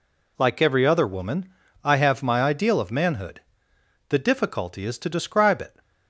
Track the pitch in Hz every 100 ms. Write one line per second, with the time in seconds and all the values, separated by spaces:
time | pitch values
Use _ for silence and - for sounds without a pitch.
0 | _ _ _ _ 131 - 156 131 131 165
1 | 120 92 92 165 185 _ _ _ 147 143
2 | 143 131 131 120 139 147 214 180 95 123
3 | 175 117 90 - _ _ _ _ _ _
4 | _ 143 185 262 - - 90 98 101 123
5 | 175 165 - 208 208 190 - _ _ _